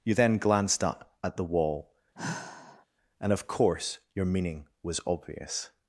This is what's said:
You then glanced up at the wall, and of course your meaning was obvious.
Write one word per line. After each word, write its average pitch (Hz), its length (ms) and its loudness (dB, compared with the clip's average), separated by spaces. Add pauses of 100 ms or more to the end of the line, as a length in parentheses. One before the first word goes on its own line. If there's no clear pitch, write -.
You 110 120 2
then 113 240 6
glanced 101 440 4
up - 380 -4
at 92 140 -4
the 92 80 -2
wall, 78 480 -2 (1300)
and 101 140 2
of - 140 -2
course - 520 0 (140)
your 98 120 -2
meaning 87 420 -2 (160)
was 82 240 -4
obvious. - 640 -6 (180)